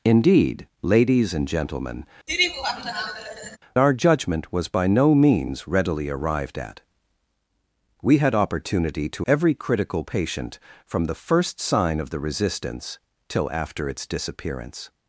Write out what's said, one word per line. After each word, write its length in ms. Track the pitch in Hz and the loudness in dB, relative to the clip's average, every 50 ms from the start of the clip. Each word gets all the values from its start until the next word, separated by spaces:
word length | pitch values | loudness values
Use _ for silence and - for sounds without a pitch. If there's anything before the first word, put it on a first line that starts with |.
| _ | _
Indeed, 640 | 113 117 113 113 170 196 151 87 65 57 - - _ _ _ | 6 4 6 6 6 6 6 4 2 -2 -8 -14 _ _ _
ladies 500 | - 80 101 113 123 113 131 127 113 90 | 0 2 4 4 4 4 4 2 2 0
and 160 | 90 78 71 | 0 -2 -2
gentlemen, 580 | 69 82 82 76 73 78 65 65 62 60 62 71 _ - - _ - - 359 359 359 - 269 269 269 254 254 254 240 233 240 233 233 - - - - - - - - - _ _ _ _ 127 | -2 -2 -2 -2 -4 -6 -6 -6 -8 -8 -10 -14 _ -20 -20 _ -8 -2 -2 -2 -2 -2 -6 -6 -6 -8 -6 -10 -10 -8 -8 -10 -10 -12 -14 -14 -16 -16 -16 -16 -18 -18 _ _ _ _ 2
our 160 | 135 143 135 | 4 4 2
judgment 580 | 120 - 170 160 139 - - 82 80 78 - | 4 4 4 4 4 2 -2 -2 -2 -4 -2
was 160 | - 90 82 - | -4 -4 -4 -2
by 180 | - 98 92 | -2 0 2
no 280 | 92 98 120 139 151 151 | 4 4 4 6 6 6
means 520 | 143 143 147 123 82 67 64 67 - - | 6 6 6 4 4 0 -4 -8 -10 -6
readily 440 | - 82 95 87 90 80 76 73 71 | 0 0 0 2 2 -2 -2 -4 -6
arrived 480 | 69 67 76 80 76 73 69 67 - 71 | -6 -4 -2 -2 -2 -2 -4 -6 -8 -10
at. 220 | 62 53 53 - _ _ _ _ _ _ _ _ _ _ _ _ _ _ _ _ _ _ _ _ _ _ _ _ | -10 -10 -14 -20 _ _ _ _ _ _ _ _ _ _ _ _ _ _ _ _ _ _ _ _ _ _ _ _
We 160 | - 117 151 139 | 4 4 4 4
had 160 | 151 135 117 | 4 2 2
opportunity 760 | 107 98 - - 82 - - 104 92 85 78 71 76 73 73 | 2 0 0 -2 -6 -4 -2 0 0 0 0 -2 -4 -6 -6
to 160 | - - 85 | -4 -4 0
every 280 | - 143 151 170 170 139 | 0 2 4 4 2 0
critical 500 | - - - 123 98 95 _ - 85 | 0 0 -2 0 0 0 _ -4 -6
patient 580 | 78 - - 104 85 - - - 64 58 - - _ - - - _ | -4 -4 -4 -4 -2 -2 -4 -8 -8 -8 -10 -16 _ -20 -20 -20 _
from 200 | _ - 92 82 | _ -2 -2 -2
the 80 | 78 80 | -2 -4
first 480 | - - - 165 170 175 - - - | -8 -2 2 2 2 2 0 -6 -8
sign 400 | - - 139 110 92 82 80 78 | -4 0 0 2 2 2 0 -2
of 80 | 73 67 | -4 -4
the 100 | 78 73 | -6 -6
resistance 800 | 71 78 73 - 104 95 - - - 65 58 64 - - - _ _ _ _ _ _ _ | -4 -4 -2 -2 -2 -2 -2 -4 -8 -8 -10 -10 -12 -14 -16 _ _ _ _ _ _ _
till 200 | - - 78 64 | -4 -2 -2 -2
after 360 | 69 80 78 - - - 76 | -2 -4 -6 -6 -6 -6 -6
its 180 | 69 65 - - | -6 -6 -8 -8
disappearance. 840 | _ - 78 - - 71 - - 82 69 64 58 67 - - - - _ _ _ | _ -6 -6 -6 -8 -10 -8 -8 -8 -8 -8 -10 -12 -14 -16 -18 -18 _ _ _